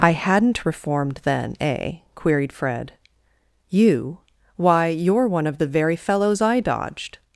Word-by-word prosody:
"I 170 0 +8
hadn't 205 +8 +2
reformed 145 -4 -3
then, 140 -1 -1
eh?" 150 +3 -3 0.2
queried 145 -5 0
Fred. 130 -4 -5 0.8
"You? 190 -5 +2 0.3
why 170 -2 +4
you're 185 +10 +2
one 170 -7 -1
of 155 -2 -4
the 160 - +1
very 160 +3 +1
fellows 205 +3 0
I 225 +3 +3
dodged! 240 - -5
165 Hz, 140 wpm, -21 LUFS, 150-200 Hz, 0.8 s, I